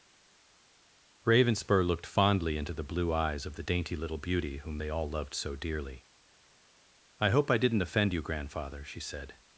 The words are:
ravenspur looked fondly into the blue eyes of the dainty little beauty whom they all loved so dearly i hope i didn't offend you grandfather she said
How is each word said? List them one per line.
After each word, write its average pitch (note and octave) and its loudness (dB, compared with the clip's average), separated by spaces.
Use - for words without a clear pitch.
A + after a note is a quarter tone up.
ravenspur A2+ 6
looked F2 0
fondly F#2+ 4
into D#2 -4
the D#2 -6
blue E2+ 0
eyes D#2 -2
of D2 -10
the E2 -10
dainty F2 -2
little D#2 -6
beauty D#2+ -2
whom D2+ -8
they D2+ -4
all D#2 -4
loved D2 -6
so - -6
dearly C#2 -8
i G#2 2
hope C#3 4
i B2 4
didn't A2+ 2
offend G2+ 2
you E2 0
grandfather C#2+ -6
she - -12
said C#2 -10